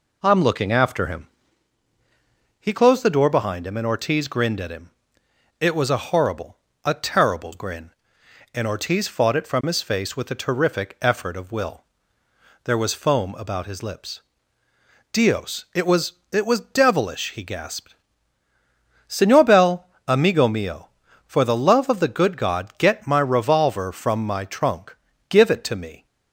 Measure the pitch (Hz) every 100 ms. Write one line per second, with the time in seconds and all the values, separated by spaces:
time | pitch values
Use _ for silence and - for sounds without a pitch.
0 | _ _ 190 196 135 - 98 117 131 -
1 | 85 85 - _ _ _ _ _ _ _
2 | _ _ _ _ _ _ - 208 240 254
3 | - 143 147 147 107 87 87 107 113 113
4 | - 151 143 123 117 104 87 82 85 _
5 | _ _ _ _ _ _ 165 160 131 123
6 | - 170 127 80 82 _ _ _ 147 -
7 | - 196 131 85 82 - 98 82 82 _
8 | _ _ _ - - - 110 104 - 185
9 | 208 - 113 123 - 131 143 170 - 98
10 | 98 - 123 120 - 127 143 - 98 -
11 | 123 120 92 90 92 110 87 - _ _
12 | _ _ _ _ _ _ - 117 110 -
13 | 156 139 95 95 107 98 101 95 110 90
14 | - - _ _ _ _ _ _ _ _
15 | _ - 226 95 - - - 180 175 175
16 | - _ _ 196 214 240 - - 262 170
17 | 98 80 - - 87 90 80 - _ _
18 | _ _ _ _ _ _ _ _ _ _
19 | _ - 196 277 247 196 180 180 _ _
20 | - 131 175 165 120 110 95 76 - _
21 | _ _ _ 143 123 117 147 247 269 214
22 | 156 110 190 165 104 87 95 _ 175 220
23 | - 143 139 123 113 156 151 98 92 -
24 | 127 110 107 98 98 - 143 95 92 -
25 | _ _ _ 196 220 - - 101 82 76
26 | _ _ _